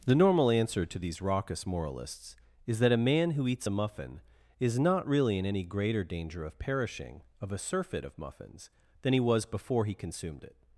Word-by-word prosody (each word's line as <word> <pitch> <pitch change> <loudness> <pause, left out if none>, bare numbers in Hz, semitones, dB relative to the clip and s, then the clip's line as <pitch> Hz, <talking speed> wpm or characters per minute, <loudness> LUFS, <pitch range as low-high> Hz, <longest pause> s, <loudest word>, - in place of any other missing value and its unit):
The 130 -1 +6
normal 175 -6 +7
answer 115 -5 +2
to 95 - -8
these 90 -1 -7
raucous 95 +1 -2
moralists 65 -8 -7 0.3
is 115 -2 -2
that 120 0 +6
a 120 - +6
man 150 +8 +4
who 140 -4 -1
eats 125 -3 -2
a 105 - -1
muffin 105 -10 -5 0.4
is 120 0 +1
not 180 +4 +3
really 135 -9 +3
in 95 - -2
any 100 -2 -2
greater 100 +3 -1
danger 85 -1 -8
of 75 - -12
perishing 135 -4 -4 0.2
of 100 - -8
a 100 - -5
surfeit 185 - -3
of 70 - -14
muffins - - -14 0.3
than 130 - +1
he 130 - +5
was 115 -3 +3
before 115 +3 -2
he 105 -2 -4
consumed 85 -6 -9
it. - - -19
105 Hz, 200 wpm, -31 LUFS, 90-130 Hz, 0.4 s, normal